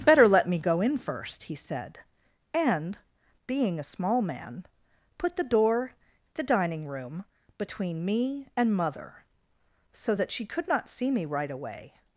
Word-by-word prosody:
"Better 305 -6 +11
let 195 -3 +7
me 180 -1 +1
go 170 +1 +2
in 265 +7 +2
first," - - -7
he - - -8
said, - - -8 0.5
and, 195 - +1 0.5
being 250 - 0
a - - -5
small 195 - 0
man, 165 - -6 0.5
put 350 -1 -2
the 355 - 0
door 235 +1 +3 0.4
the 315 - -3
dining 170 - +1
room 140 +7 -8 0.3
between 180 -5 -4
me 255 +8 -1
and 235 -3 +3
mother, 165 -6 -4 0.7
so 220 -3 -1
that 200 -2 -1
she 230 - -2
could 340 - -5
not 350 - +1
see 255 +1 -2
me 235 -11 0
right 145 -1 -3
away. 135 0 -10
205 Hz, 160 wpm, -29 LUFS, 165-255 Hz, 0.7 s, Better